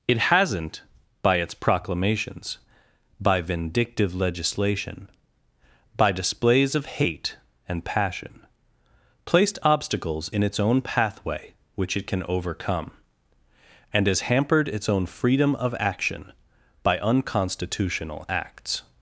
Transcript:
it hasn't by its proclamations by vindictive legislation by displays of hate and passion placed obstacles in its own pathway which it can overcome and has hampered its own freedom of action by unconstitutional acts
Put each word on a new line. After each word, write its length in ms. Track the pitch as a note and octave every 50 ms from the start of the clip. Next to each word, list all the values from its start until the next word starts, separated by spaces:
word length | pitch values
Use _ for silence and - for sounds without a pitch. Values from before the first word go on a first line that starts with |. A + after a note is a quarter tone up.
| _
it 100 | - A#2+
hasn't 640 | A#2 - - F3 F#3 G3 E3 A2 E2+ D#2+ D#2+ - - - _ _ - _ _ _ _
by 160 | - G2 F#2
its 160 | F2 E2+ D#2+ -
proclamations 1040 | _ - - G2 F2 - - F2+ F2 F#2 G#2 A2 G#2 - - F#2 - - - - - _ _ _ _ _ _ _ _ _ _ _ _
by 220 | G2+ G2+ F#2+ F#2
vindictive 760 | E2 E2+ F2 E2 E2 E2 E2 A#2+ A#2+ - - - G#2 F2+ F2+
legislation 920 | F#2 F#2 F#2 F2 F2+ F2 - - - G2+ G2+ G#2 G2 - - - F#2+ G2 - _ _ _ _ _ _ _ _ _ _ _ _ _ _ _ _ _
by 160 | - A2 G2+
displays 640 | F#2 F2+ F#2 - - _ A#2 A#2 B2 C3+ C#3 C#3 -
of 100 | D3+ C3+
hate 520 | - - - C#3+ F2+ D#2 - - - - - _ _ _ _ _
and 180 | - F2+ E2+ -
passion 600 | - - G#2+ G2+ F#2 - - - - - - - _ _ _ _ _ _ _ _ _ _ _ _ _ _ _ _
placed 340 | - - F3 G#3 G3 - - -
obstacles 640 | D3+ D3+ D3 - - - F#2+ - E2+ D#2 D#2 E2
in 140 | - - G2+
its 160 | G#2 G2+ - -
own 220 | G2+ G#2+ B2 C3
pathway 720 | B2+ - - B2 A2+ G#2+ - - - E2 D2 - - - _ _ _ _ _
which 200 | - F#2+ - -
it 120 | G2+ F#2+
can 160 | - - F#2 -
overcome 680 | - F#2 F#2 F2 F2+ D#2+ - - - F#2 E2 D2+ - - _ _ _ _ _ _ _ _ _ _ _ _ _ _ _ - - _ _
and 160 | - G#2+ G2
has 140 | G2 F#2 -
hampered 480 | - - B2 C3 C#3+ D3 D#3+ D#3 D3+ D#3
its 200 | - G#2+ - -
own 180 | G#2 F#2+ F2+
freedom 480 | E2 - - - B2 B2+ C3+ D3 C#3+ C#3
of 180 | - B2+ B2 A#2+ -
action 540 | G#2 G2+ F#2 - - - - - - - - _ _ _ _ _ _ _ _ _
by 160 | _ F#2 F2+ -
unconstitutional 1200 | - G#2+ A#2+ C3 B2+ - - G#2+ F#2+ F2+ - - F#2 F2 - - G2+ F2+ - - E2 D#2+ D#2 D#2+ D#2 -
acts 540 | F#2 F2 - - _ - _ - - - - _ _ _